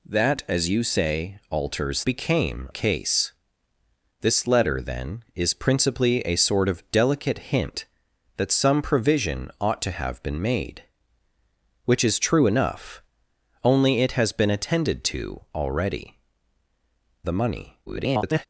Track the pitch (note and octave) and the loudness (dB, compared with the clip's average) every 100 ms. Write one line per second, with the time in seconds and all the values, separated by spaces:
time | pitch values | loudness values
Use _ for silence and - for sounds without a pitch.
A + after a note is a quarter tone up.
0 | - G#2+ A#2+ D3 - F2 E2+ G#2 A#2 - | 0 2 2 0 -2 -2 0 0 0 0
1 | D#2+ D#2 F2+ G2 _ D#2+ C#2+ - C#2+ C#2 | 0 -2 -4 -12 _ -4 -4 -4 -4 -2
2 | - - - E3 D#2+ A1+ C2 - A2 D2+ | -4 -4 -2 0 0 -4 -10 -4 -2 -2
3 | - - - _ _ _ _ _ _ _ | -2 -4 -4 _ _ _ _ _ _ _
4 | _ _ G#2 - A#2+ B2 F2 C2 B1 B1 | _ _ -2 0 2 2 2 -2 -4 -6
5 | C2 A2 - - F2 - - C3+ C#3 A#2+ | -6 -10 -12 -4 -4 0 0 2 0 2
6 | B2 B2 - F2 - G2+ F#2+ E2+ _ G#2+ | 2 2 0 0 2 4 2 0 _ 2
7 | B2 C#3+ - - - C3+ D2+ - - _ | 2 2 -2 -4 -2 -2 -2 -8 -14 _
8 | _ _ _ - G2 - C#3 D3 D3 C#3 | _ _ _ -6 -2 2 2 2 2 2
9 | A#2 D3+ F#2+ C2 B1+ _ G#2 - G2 E2+ | 4 2 0 -4 -8 _ -2 -2 -4 -4
10 | C2 C2 D2+ D2 G#2+ A#2+ C2+ - _ _ | -6 -4 -6 -2 -2 -2 -4 -12 _ _
11 | _ _ _ _ _ _ _ _ - B2 | _ _ _ _ _ _ _ _ 0 2
12 | A#2 - - E3 A#2 A#2 F2 - - - | 2 0 2 4 4 4 0 -4 -16 -20
13 | _ _ _ _ _ _ A#2+ C3+ C3+ A#2+ | _ _ _ _ _ _ 2 4 4 2
14 | B2+ - A2 - G#2 G#2 - E3 C#3 C2 | 0 2 0 2 2 0 0 0 0 -2
15 | - B1+ G1+ G1+ _ - C#2 C#2+ G2 C2 | -4 -6 -8 -10 _ -6 -2 0 -2 -4
16 | G1+ _ _ _ _ _ _ _ _ _ | -10 _ _ _ _ _ _ _ _ _
17 | _ _ - F2+ A#2+ B1 - _ - G1+ | _ _ -4 -2 -2 -4 -10 _ -12 -6
18 | - B2+ - D#3+ | -2 -2 0 -2